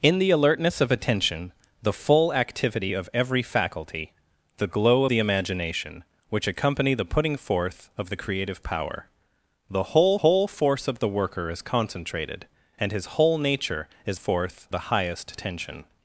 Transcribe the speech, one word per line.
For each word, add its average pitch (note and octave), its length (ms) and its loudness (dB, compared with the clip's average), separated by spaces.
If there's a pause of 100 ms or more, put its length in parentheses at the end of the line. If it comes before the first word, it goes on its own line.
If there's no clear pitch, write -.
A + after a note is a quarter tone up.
In E3 140 6
the F#3+ 140 4
alertness D#3+ 500 2
of B2+ 100 2
attention, F#2+ 600 -2 (300)
the G#2 100 0
full D#3 400 4
activity A#2+ 580 -2
of F#2+ 220 -4
every B2+ 300 0
faculty, E2 680 -4 (440)
the G#2 80 0
glow A#2 420 4
the B2 100 2
imagination, F#2+ 880 -2 (260)
which G#2+ 180 -2
accompany C3+ 460 0
the G#2+ 100 -2
putting D3+ 320 0
forth F2+ 640 -2
of G2 100 -6
the G2 80 -4
creative F#2+ 460 -6
power, - 480 -6 (600)
the F#2+ 220 -2
whole F#3+ 280 6
whole F#3+ 260 4
force C#3 420 0
of B2 100 -4
the A2 100 0
worker F#2+ 420 -2
is E2+ 120 -8
concentrated F2 840 -4 (320)
and G2+ 140 -2
his G#2 140 -4 (100)
whole D#3+ 220 4
nature C3+ 500 -2 (160)
is F#2+ 160 -4
forth F2+ 540 -4
the - 220 -6
highest F2+ 480 -2
tension. D#2+ 460 -10 (200)